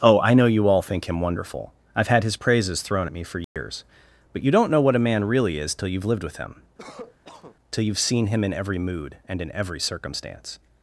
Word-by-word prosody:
"Oh, 110 -3 +8
I 115 - +4
know 125 -1 +8
you 110 -2 +3
all 95 -2 +5
think 95 -4 -6
him 85 -1 -3
wonderful. 85 -1 -6 0.2
I've - - +1
had 120 -2 +5
his 110 -2 -1
praises 110 -6 +1
thrown 95 -3 -2
at 85 - -7
me 85 +1 -10
for 90 +1 -9
years. 85 - -10 0.5
But - - -8
you 135 - +3
don't 230 +2 +5
know 155 -1 +5
what 135 -3 +4
a - - +4
man 115 -3 +2
really 110 -7 +1
is 75 0 -3
till 95 - -6
you've 95 +2 -5
lived 115 -3 -1
with 85 - -9
him, - - -12 1.1
till 110 - -1
you've 105 -3 -2
seen 120 -3 +2
him 110 0 0
in 95 - -2
every 95 -1 -4
mood 90 -6 -7
and 95 -1 -7
in 85 - -8
every 90 -7 -6
circumstance. - - -6
100 Hz, 235 wpm, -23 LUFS, 90-115 Hz, 1.1 s, Oh